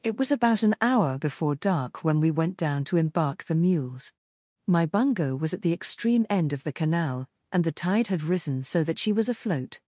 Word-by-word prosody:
It 225 -2 -2
was 265 +1 0
about 235 -5 +3
an 215 0 +4
hour 215 - +3
before 150 0 -2
dark 145 -4 -2
when 155 -1 +2
we 160 +1 +3
went 165 +4 -1
down 145 -5 -1
to 175 - 0
embark 160 -3 0
the 165 - -4
mules. 155 -7 0 0.5
My 170 -3 +3
bungo 200 - +1
was 155 +4 -2
at 180 - -5
the 170 -2 +1
extreme 230 +6 +1
end 175 -8 0
of 140 -1 -5
the 150 - -4
canal, 155 -5 -1 0.2
and 180 -2 +2
the 165 - -3
tide 205 +7 +1
had 185 -5 -2
risen 155 -6 -1
so 165 +5 +1
that 165 +1 -3
she 215 - +1
was 225 +2 +1
afloat. 190 - -4
165 Hz, 210 wpm, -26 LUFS, 150-205 Hz, 0.5 s, an